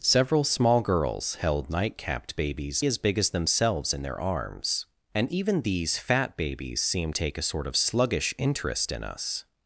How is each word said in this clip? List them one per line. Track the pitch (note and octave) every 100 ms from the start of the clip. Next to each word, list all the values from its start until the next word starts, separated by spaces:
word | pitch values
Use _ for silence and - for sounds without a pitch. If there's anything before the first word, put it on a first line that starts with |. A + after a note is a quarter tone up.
Several | - B2+ C3 D#3
small | C#3+ - A#2+ A#2+
girls | G#2 F2+ C2+ G1+ - -
held | E2 D2 C#2
night | E2 G#2+ -
capped | - - - -
babies | D2 C#2 C#2+ C#2+
as | C#3+ A#2
big | G#2+ G2+
as | F#2+
themselves | F2 E2+ - A#2 E2+ C#2+
in | D2
their | C#2 -
arms, | F2+ E2+ G1+ G1+ - - - _ _
and | G#2+ C3+
even | F3 G3 F#3+
these | A2+ F#2 D#2+ -
fat | - B2+ C3 -
babies | D2+ C2+ C2 A#1+
seemed | - F#2+ D#2+
take | D2+ D#2 D#2
a |
sort | D#2+ E2 C#2
of | -
sluggish | - A#2 B2 F2+ - -
interest | C3+ C#3+ C#2+ - -
in | A1+
us. | G#1 G1+ - - - _